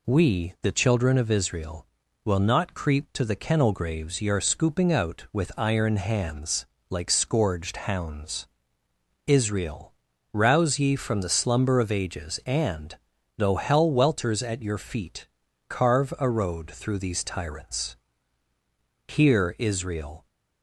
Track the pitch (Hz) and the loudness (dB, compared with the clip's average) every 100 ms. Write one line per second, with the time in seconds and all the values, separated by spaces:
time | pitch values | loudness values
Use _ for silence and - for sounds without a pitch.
0 | - 139 160 90 85 - 101 - 127 120 | 4 4 4 2 -4 -2 -2 2 4 4
1 | 123 131 110 107 90 85 78 80 _ _ | 4 4 4 2 0 -6 -8 -12 _ _
2 | _ _ 104 98 101 135 175 - 147 139 | _ _ 0 2 4 2 0 -2 0 0
3 | - - 113 101 - 160 120 98 82 80 | -2 -4 -2 -2 0 2 4 2 -4 -4
4 | 80 87 104 101 - - 160 151 180 147 | -6 -4 -2 0 -2 0 0 2 2 2
5 | 85 85 - 107 90 - 110 110 110 104 | 0 -6 -6 -4 -4 -2 0 2 2 0
6 | 92 110 82 76 78 - - _ _ 87 | 0 -2 -2 -8 -6 -6 -8 _ _ -6
7 | 87 - - 117 104 87 85 - - 95 | -2 -2 0 2 2 0 -8 -8 -4 -4
8 | 82 73 76 - - _ _ _ _ _ | -4 -10 -10 -10 -12 _ _ _ _ _
9 | _ _ - 139 110 101 85 76 - _ | _ _ 2 2 4 -2 -4 -8 -16 _
10 | _ _ _ 104 113 151 165 131 139 135 | _ _ _ 2 4 4 2 0 0 0
11 | - 104 90 - - 120 131 127 107 104 | -2 -2 0 -2 0 2 4 2 2 -2
12 | 92 - 78 - - 139 135 80 76 - | -2 -8 -10 -8 -4 -2 -2 -4 -10 -16
13 | _ _ _ - 101 95 - 147 165 127 | _ _ _ -2 0 0 2 4 4 4
14 | 139 151 120 107 120 117 107 104 - 117 | 2 2 -2 -2 -4 -6 -4 -6 -6 -8
15 | 85 - - _ _ _ _ - 123 127 | -8 -12 -18 _ _ _ _ 0 2 4
16 | 139 - 131 113 92 82 80 - - 101 | 0 -2 -2 0 -2 -4 -10 -10 -4 -4
17 | 92 87 - - 85 73 - - - - | -2 -4 -6 -6 -6 -10 -10 -8 -8 -12
18 | _ _ _ _ _ _ _ _ _ _ | _ _ _ _ _ _ _ _ _ _
19 | - - 151 110 87 - 113 98 90 82 | -8 2 4 4 2 -2 -2 -2 -4 -6
20 | 78 80 _ _ _ _ | -8 -14 _ _ _ _